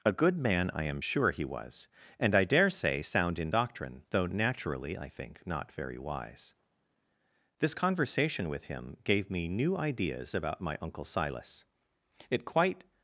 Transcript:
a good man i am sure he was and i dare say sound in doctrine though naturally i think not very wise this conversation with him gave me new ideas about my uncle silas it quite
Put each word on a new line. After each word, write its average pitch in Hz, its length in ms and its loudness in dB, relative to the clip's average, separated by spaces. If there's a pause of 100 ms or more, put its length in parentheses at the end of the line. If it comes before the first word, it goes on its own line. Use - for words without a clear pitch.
a 107 80 6
good 170 240 4
man 95 380 4
i 78 120 -2
am 73 180 -2
sure 127 300 2
he - 140 -4
was 64 440 -8 (320)
and 107 120 4
i 98 120 8
dare 175 260 4
say 73 320 0
sound 87 380 2
in 80 120 -2
doctrine 76 600 -2
though 92 180 2
naturally 90 720 -2
i 78 100 -8
think 69 380 -12
not 82 260 -4
very 64 260 -6
wise 65 560 -8 (1080)
this 160 140 2
conversation 156 760 0
with 73 160 -4
him 64 400 -8
gave 101 260 2
me 87 160 -2
new 131 300 0
ideas 98 580 -2
about 80 240 -2
my 80 220 -4
uncle 82 240 -8
silas - 580 -4 (640)
it 120 140 0
quite 185 420 0 (180)